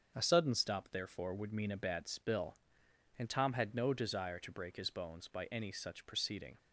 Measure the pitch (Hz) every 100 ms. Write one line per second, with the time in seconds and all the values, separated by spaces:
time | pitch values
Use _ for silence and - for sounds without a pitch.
0 | _ 127 - 170 151 117 - 98 - 92
1 | 92 - 92 98 104 107 107 98 95 85
2 | - - - 110 82 - _ _ - _
3 | _ - 117 - 135 123 107 120 127 127
4 | 110 104 92 90 - 95 87 - 92 101
5 | 85 82 - 92 92 117 104 - 90 -
6 | - - - 101 69 - _